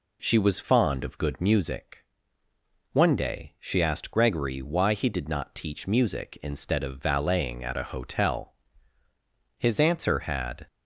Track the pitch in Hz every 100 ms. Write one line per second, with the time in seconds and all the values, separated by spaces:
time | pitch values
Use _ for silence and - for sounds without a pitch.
0 | _ _ - 113 101 98 - 127 87 67
1 | 67 - 76 69 92 107 80 60 _ -
2 | _ _ _ _ _ _ _ _ _ 127
3 | 170 110 65 53 73 _ - 95 82 76
4 | - 107 117 85 69 67 67 82 98 107
5 | 127 92 73 73 - - 78 76 - 113
6 | 117 64 - - 73 71 - 73 67 67
7 | 78 71 76 92 67 60 62 64 62 67
8 | 62 - 98 58 52 _ _ _ _ _
9 | _ _ _ _ _ _ 117 113 156 170
10 | - 69 - 69 62 60 - _